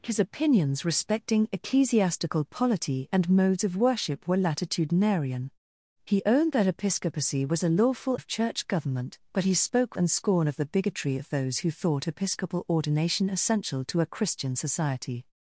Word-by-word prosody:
His 230 -2 -3
opinions 200 - +2
respecting 215 +6 +1
ecclesiastical 195 - +1
polity 165 - -1
and 185 -2 +2
modes 190 0 +4
of 185 -3 -1
worship 220 - 0
were 180 +1 +2
latitudinarian. 165 -5 0 0.5
He 200 -2 +1
owned 295 +9 +4
that 225 -7 +3
episcopacy 165 -7 -1
was 165 +5 -1
a 175 - +2
lawful 245 +7 +2
of - - -10
church 225 +1 -2
government; 135 - -3
but 190 - 0
he 190 0 +2
spoke 245 +7 +2
and 175 -2 +1
scorn 175 -5 +2
of 145 - -3
the 150 -2 -3
bigotry 185 -7 -1
of 140 +4 -12
those 130 -1 -2
who 170 - +2
thought 155 -2 -2
episcopal 180 +1 -3
ordination 165 +4 +1
essential 185 -8 0
to 170 +5 0
a - - +2
Christian 155 -7 -3
society. 130 -3 -3
175 Hz, 155 wpm, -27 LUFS, 150-205 Hz, 0.5 s, modes